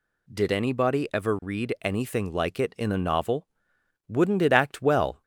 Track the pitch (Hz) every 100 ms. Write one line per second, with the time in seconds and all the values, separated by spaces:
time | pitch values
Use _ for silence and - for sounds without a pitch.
0 | _ _ _ 107 98 98 123 123 127 139
1 | 143 107 104 104 95 101 120 - 98 101
2 | 127 117 95 85 85 - 131 - 113 95
3 | 87 80 82 135 _ _ _ _ _ _
4 | - 113 180 202 156 127 143 - 135 143
5 | 71 -